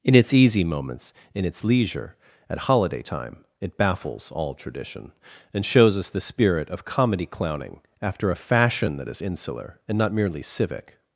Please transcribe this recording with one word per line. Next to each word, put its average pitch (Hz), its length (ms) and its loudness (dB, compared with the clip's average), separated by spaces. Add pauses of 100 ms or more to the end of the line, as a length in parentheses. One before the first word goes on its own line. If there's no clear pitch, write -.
In 135 120 6
its 120 180 8
easy 117 300 6
moments, 67 500 -6 (200)
in 98 120 -4
its - 180 -6
leisure, 107 520 0 (340)
at 78 100 -6
holiday 90 440 0
time, 62 420 -10 (160)
it 92 160 -8
baffles 90 560 -2
all 76 220 -6
tradition, 62 580 -12 (420)
and 101 120 -2
shows 113 320 6
us 95 120 -4
the 95 120 -6
spirit 87 500 0
of - 140 -10
comedy 104 420 0
clowning 71 540 -8 (200)
after 98 300 -2
a 85 60 -4
fashion 117 600 0
that 64 120 -8
is - 120 -12
insular 76 600 -8 (100)
and 107 80 -2
not 107 160 0
merely 98 300 -2
civic. - 560 -6 (160)